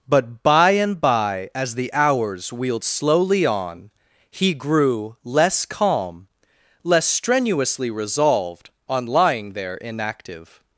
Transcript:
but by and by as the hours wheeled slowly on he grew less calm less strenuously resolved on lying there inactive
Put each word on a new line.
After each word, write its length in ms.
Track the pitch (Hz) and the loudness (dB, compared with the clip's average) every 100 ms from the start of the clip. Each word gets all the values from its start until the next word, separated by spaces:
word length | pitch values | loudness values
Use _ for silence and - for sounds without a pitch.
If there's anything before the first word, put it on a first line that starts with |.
| - | 4
but 360 | 139 117 117 | 2 2 -2
by 280 | 147 151 180 | 2 6 6
and 300 | 202 208 185 | 4 0 0
by 520 | 143 117 104 98 95 | 2 2 0 -4 -6
as 200 | 131 131 | -6 -6
the 180 | 117 127 | -4 -4
hours 600 | 143 147 131 107 95 - | 0 2 2 -2 -6 -10
wheeled 320 | 123 127 113 | -6 -4 -4
slowly 600 | - - 147 165 185 196 | -4 -4 2 2 2 2
on 460 | 147 104 90 85 104 _ _ _ _ | 2 -2 -6 -12 -20 _ _ _ _
he 240 | - 190 | 0 0
grew 640 | 143 135 156 139 113 107 117 | 0 0 2 2 0 -6 -12
less 400 | 120 139 175 - | -2 2 2 0
calm 640 | - - 202 135 92 85 98 _ _ _ _ _ | -8 -2 0 0 -4 -10 -20 _ _ _ _ _
less 240 | 170 170 - | 2 2 2
strenuously 840 | - - 254 240 160 127 - 123 | -4 0 0 2 0 -2 -2 -4
resolved 800 | 107 104 123 151 117 90 87 - _ - | -4 -4 2 4 2 -2 -10 -20 _ -6
on 180 | 131 117 | -4 0
lying 460 | 139 180 120 104 | 2 2 0 -6
there 240 | 101 92 92 | -8 -8 -8
inactive 840 | 117 113 107 107 - 82 82 _ _ | -10 -6 -8 -8 -14 -14 -16 _ _